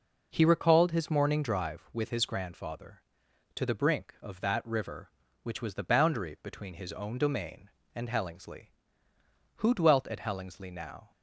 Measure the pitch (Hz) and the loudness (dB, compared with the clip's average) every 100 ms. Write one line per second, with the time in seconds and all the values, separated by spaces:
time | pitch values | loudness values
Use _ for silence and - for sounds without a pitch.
0 | _ _ _ - 160 165 170 160 175 165 | _ _ _ 2 4 6 6 6 6 2
1 | - 151 143 151 135 98 82 78 - 113 | 0 2 2 2 0 0 -2 -6 -8 -4
2 | 110 120 - 104 90 85 82 78 85 101 | -2 -2 -2 -2 -6 -8 -8 -8 -12 -20
3 | _ _ _ _ _ - 120 110 147 151 | _ _ _ _ _ -4 -2 2 2 0
4 | - _ - 92 101 110 113 113 - - | -6 _ -12 -4 -2 -2 0 -4 -2 -10
5 | - _ _ _ 120 - 113 98 90 120 | -12 _ _ _ -8 -6 -6 -6 2 4
6 | 160 131 85 - 98 - 98 90 90 - | 4 2 -4 -8 -12 -10 -12 -10 -10 -6
7 | 104 123 147 127 85 - 101 _ _ 113 | -6 -2 0 0 -4 -10 -20 _ _ -8
8 | 120 120 90 85 - 78 - _ _ _ | -4 -2 -4 -8 -14 -14 -16 _ _ _
9 | _ _ _ _ _ _ 220 240 160 139 | _ _ _ _ _ _ 0 4 6 6
10 | - 107 110 95 92 - 95 87 78 - | 2 -6 -6 -6 -8 -10 -10 -10 -10 -12
11 | 113 _ | -20 _